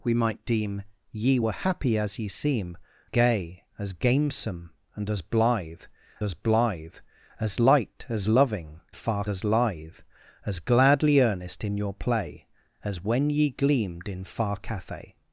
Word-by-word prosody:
we 120 - 0
might 115 -2 -2
deem 105 -4 -2 0.3
Ye 125 +4 +1
were 115 -3 -1
happy 150 -11 -1
as 105 0 +2
ye 105 -2 -5
seem 100 -9 +3 0.3
Gay, 105 -8 0
as 100 -2 0
gamesome, 120 - +2 0.2
and 105 0 -6
as 105 -3 +1
blithe 110 -4 -1 0.4
as 105 -2 0
blithe, 105 -3 -1 0.4
As 110 +1 +3
light, 130 -2 +2
as 110 -3 +1
loving, 105 - +1
far 105 -3 -3
as 100 0 0
lithe, 105 -8 -1 0.5
As 100 -3 +1
gladly 135 - +4
earnest 95 -7 0
in 100 -1 -3
your 100 -1 -4
play, 115 +2 -4 0.4
As 95 -4 -3
when 125 +8 0
ye 150 0 +1
gleamed 110 -11 -1
in 95 -1 -8
far 100 +2 -3
Cathay. 100 -1 -10
110 Hz, 145 wpm, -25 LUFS, 95-120 Hz, 0.5 s, gladly